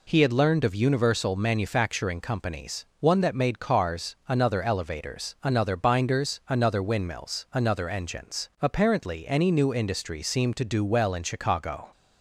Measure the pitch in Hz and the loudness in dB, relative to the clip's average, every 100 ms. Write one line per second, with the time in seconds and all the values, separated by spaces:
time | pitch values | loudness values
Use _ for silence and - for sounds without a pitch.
0 | - 165 143 120 151 160 123 98 127 139 | 2 4 4 6 4 4 0 2 2 4
1 | 117 110 107 95 110 110 95 127 110 - | 2 2 -2 0 0 0 0 0 0 -2
2 | 98 87 - 104 92 76 - - - _ | -4 -4 -6 -6 -6 -8 -10 -12 -12 _
3 | 147 190 180 127 127 113 - 123 87 85 | 2 2 0 0 -2 -2 0 2 2 -2
4 | - - - 127 123 98 113 98 85 78 | -8 -12 -2 2 2 2 0 -2 -2 -8
5 | - - - - 139 123 101 90 123 123 | -8 -10 -12 -6 0 2 2 0 2 2
6 | 127 131 143 - - 127 117 101 95 110 | 2 0 -2 -8 -4 2 2 0 -2 -2
7 | 90 69 - - - 131 117 101 85 98 | -2 -8 -8 -10 -4 0 0 0 -2 -4
8 | 87 - - - - _ 143 156 214 214 | -6 -10 -10 -10 -10 _ -2 2 2 2
9 | - 82 - 143 185 160 139 120 104 92 | -2 -8 -2 2 4 4 2 2 -2 -4
10 | - 78 82 131 123 113 113 110 101 117 | -6 -8 -2 0 0 0 -2 0 2 2
11 | 107 90 85 - - 85 80 71 - _ | 2 -2 -6 -4 0 0 -2 -10 -14 _
12 | _ _ | _ _